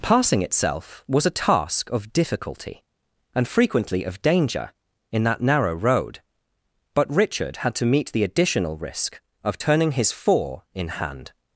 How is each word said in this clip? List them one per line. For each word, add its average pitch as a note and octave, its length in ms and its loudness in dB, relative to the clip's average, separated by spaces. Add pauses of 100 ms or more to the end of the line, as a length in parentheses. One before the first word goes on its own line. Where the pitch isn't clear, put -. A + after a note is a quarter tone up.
Passing A#3 400 4
itself - 680 -2
was C#3 200 2
a E3+ 100 -2
task - 540 0
of G#2+ 200 -4
difficulty, - 720 -4 (520)
and B2+ 120 2
frequently A#2 560 2
of F#2 180 -8
danger, D3+ 520 0 (380)
in A2 140 0
that A2+ 160 0
narrow B2 340 2
road; F2+ 460 0 (760)
but C#3+ 160 2
Richard C#3+ 460 0
had A#2+ 180 -2
to A#2+ 100 0
meet C3+ 280 2
the A2 100 2
additional F#2 540 0
risk - 420 -6 (240)
of G#2 160 -4
turning D#3 360 2
his A#2+ 180 0
four E2+ 540 -2 (100)
in F2 140 -4
hand. C#2 420 -8 (240)